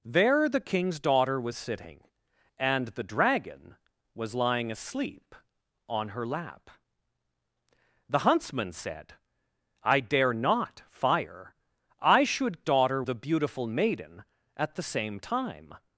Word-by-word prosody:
There 250 - +5
the 275 -2 0
King's 185 -3 -1
daughter 135 -2 +3
was 120 -1 -5
sitting, 85 -9 -9 0.5
and 130 -1 +1
the 100 - -7
dragon - - 0 0.4
was 115 -1 -7
lying 120 -2 0
asleep 110 - -7 0.5
on 110 -2 -3
her 120 +3 -6
lap. 150 +8 -8 1.4
The - - +3
huntsman 135 - +2
said, 80 - -10 0.7
"I 140 - +6
dare 130 0 +3
not 175 - 0
fire, - - -1 0.5
I 270 - +8
should 250 - -1
daughter 135 -2 +3
the 130 0 -3
beautiful 145 -1 -2
maiden 110 - -2 0.3
at - - -4
the - - -4
same 105 -2 -4
time." 250 - -5
130 Hz, 120 wpm, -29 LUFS, 115-170 Hz, 1.4 s, I